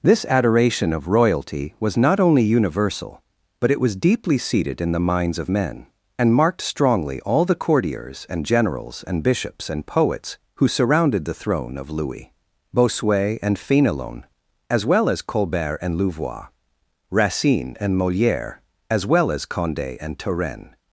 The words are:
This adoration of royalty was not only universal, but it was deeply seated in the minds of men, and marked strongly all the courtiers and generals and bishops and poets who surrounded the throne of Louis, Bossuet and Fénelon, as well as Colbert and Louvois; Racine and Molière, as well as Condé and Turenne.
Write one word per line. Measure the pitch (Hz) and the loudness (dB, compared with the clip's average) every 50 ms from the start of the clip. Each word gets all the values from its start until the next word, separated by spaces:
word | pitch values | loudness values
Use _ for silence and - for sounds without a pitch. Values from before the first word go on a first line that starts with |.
| - | 6
This | 170 196 - - | 4 4 4 2
adoration | - 135 131 120 117 113 117 120 120 - - - 85 80 | 0 2 2 4 4 4 4 4 2 2 0 0 0 0
of | 78 71 85 | -2 0 2
royalty | 98 117 120 110 85 71 67 - - 71 69 78 _ _ | 4 4 4 4 2 0 -2 -6 -6 -6 -6 -8 _ _
was | 110 107 92 | -4 -2 2
not | 120 123 147 190 196 | 2 4 4 4 4
only | 190 175 156 131 | 4 4 4 4
universal, | 113 104 113 120 107 87 73 98 104 98 - - - 52 - - _ _ _ _ _ _ _ _ | 4 4 4 4 2 2 2 0 0 0 -2 -6 -12 -14 -16 -20 _ _ _ _ _ _ _ _
but | 123 123 | 0 0
it | 139 - | 2 2
was | 127 117 98 95 110 | 0 -2 0 2 2
deeply | 110 117 - - 185 147 123 | 2 2 2 0 -2 -2 -2
seated | - - - 101 76 67 65 - | 0 0 0 0 0 -2 -4 -4
in | 87 85 82 | -2 -2 0
the | 82 87 | 0 0
minds | 87 90 90 87 85 82 | 0 0 0 0 -2 -2
of | 85 78 76 | -4 -4 -2
men, | 95 104 95 73 57 - - _ _ _ _ _ _ | 0 0 0 -2 -6 -10 -18 _ _ _ _ _ _
and | - 123 113 | 0 2 4
marked | 113 131 156 175 175 - | 4 4 4 2 0 -4
strongly | - - - - 147 131 120 95 78 71 67 64 | -10 -10 -2 0 2 2 2 2 0 -4 -6 -8
all | - 101 113 143 175 | -4 0 0 0 2
the | 170 180 | 0 -2
courtiers | - - - 160 135 98 80 65 55 58 64 67 - - - | -2 0 2 2 2 2 -2 -6 -6 -10 -14 -14 -16 -10 -6
and | 90 85 76 | -6 -4 0
generals | - 113 117 113 92 69 60 55 58 58 - - - | 2 2 2 2 2 -2 -4 -8 -10 -14 -14 -8 -4
and | 92 82 76 | -4 0 0
bishops | 127 127 - - - - - - - | 0 0 0 -4 -10 -12 -12 -8 -6
and | 78 76 - | -6 -6 -8
poets | - - 160 160 107 67 - - - - _ _ _ _ | -2 0 0 2 2 -2 -4 -8 -14 -16 _ _ _ _
who | - 139 123 | 2 2 2
surrounded | - - 127 117 147 165 170 147 113 92 73 | 4 2 2 2 4 4 4 2 2 0 -2
the | 82 80 | -4 -8
throne | - - 107 92 76 62 60 65 | -6 -2 -2 -2 -2 -2 -6 -8
of | 67 67 71 | -10 -10 -6
Louis, | 76 78 78 67 58 57 60 _ _ _ _ _ _ _ _ _ | -4 -4 -4 -4 -6 -10 -14 _ _ _ _ _ _ _ _ _
Bossuet | - 131 123 117 - - - 107 104 98 98 104 110 - | 2 2 2 2 2 -2 0 0 0 2 0 -2 -4 -2
and | - 104 101 | 0 -2 -2
Fénelon, | - - - 139 143 143 110 78 67 62 57 58 60 - _ _ _ _ _ _ _ _ _ | -2 0 2 2 4 4 2 0 -2 -8 -10 -12 -14 -18 _ _ _ _ _ _ _ _ _
as | 120 113 95 | -2 -2 2
well | 120 175 214 226 151 | 2 2 2 2 0
as | 95 85 | -2 -2
Colbert | - - - 110 104 82 80 85 80 76 76 - | -6 -4 -2 -2 -2 0 -2 -4 -2 -4 -4 -4
and | - 90 85 | -4 -4 -2
Louvois; | 85 98 95 82 80 76 64 57 55 52 - _ _ _ _ _ _ _ _ _ _ _ _ | 0 -2 -2 -2 -4 -8 -8 -8 -10 -14 -18 _ _ _ _ _ _ _ _ _ _ _ _
Racine | 90 104 107 95 - - - 147 127 85 64 64 - - | 0 0 0 0 0 0 2 2 2 2 0 -6 -8 -4
and | 104 98 95 | -2 0 0
Molière, | 92 92 92 90 95 117 117 87 64 57 55 - - _ _ _ _ _ _ | 0 0 0 0 0 0 0 0 -2 -6 -10 -12 -16 _ _ _ _ _ _
as | 113 104 90 | -2 -2 0
well | 107 151 180 160 104 | 2 2 2 2 0
as | 78 71 - | -2 -4 -6
Condé | _ - 101 87 82 76 73 71 65 62 - | _ -4 -4 -2 -2 -4 -4 -6 -8 -8 -10
and | 73 78 76 | -10 -10 -10
Turenne. | - - 104 90 85 87 73 60 53 50 - _ _ _ _ | -8 -6 -4 -4 -2 -4 -4 -6 -12 -16 -20 _ _ _ _